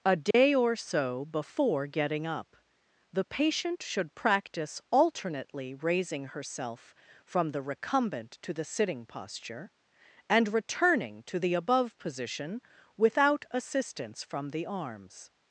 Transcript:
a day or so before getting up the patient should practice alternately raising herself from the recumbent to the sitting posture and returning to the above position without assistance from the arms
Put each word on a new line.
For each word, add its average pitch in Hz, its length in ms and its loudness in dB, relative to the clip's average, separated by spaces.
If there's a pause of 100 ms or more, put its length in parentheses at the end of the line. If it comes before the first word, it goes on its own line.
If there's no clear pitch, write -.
a 190 120 6
day 247 400 6
or 240 200 2
so 135 500 -2
before 160 600 0
getting 151 400 0
up 156 320 -6 (560)
the 185 100 0
patient 311 600 -2
should 175 320 -4
practice 196 720 0
alternately 143 880 0
raising 165 520 -2
herself 127 680 -10 (280)
from 170 260 0
the 139 120 -4
recumbent 143 800 -2
to - 100 -8
the 156 140 -4
sitting 160 400 -2
posture 117 680 -12 (560)
and 214 240 4
returning 214 760 2
to - 100 -4
the 175 160 2
above 233 440 2
position 147 680 -6 (340)
without 285 540 4
assistance 240 720 -4
from 143 260 -6
the 156 160 -4
arms 120 680 -10 (180)